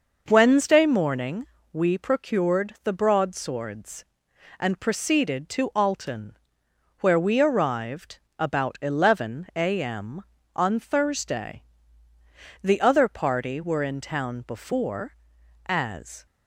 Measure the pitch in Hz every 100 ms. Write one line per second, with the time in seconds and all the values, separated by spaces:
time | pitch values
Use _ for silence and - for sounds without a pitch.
0 | _ _ - 220 233 277 - 311 311 226
1 | 151 131 127 185 269 _ _ 160 175 180
2 | - 262 - 208 175 180 208 - - 185
3 | 214 202 190 - - 123 113 107 - -
4 | _ _ _ _ - - 185 185 - 208
5 | - 302 190 131 151 - 262 214 202 196
6 | - 113 107 - _ _ _ _ _ _
7 | 190 170 185 233 302 240 147 117 113 147
8 | - - _ - 156 143 135 - 143 143
9 | 190 220 113 123 180 165 170 202 127 110
10 | 104 156 - _ _ - 185 226 - 285
11 | 294 285 - 120 104 - _ _ _ _
12 | _ _ _ _ - - 190 202 226 285
13 | 247 - 147 123 127 139 170 156 143 139
14 | - 151 127 120 120 117 - 254 156 101
15 | 254 _ _ _ _ _ - 180 120 87
16 | - - _ _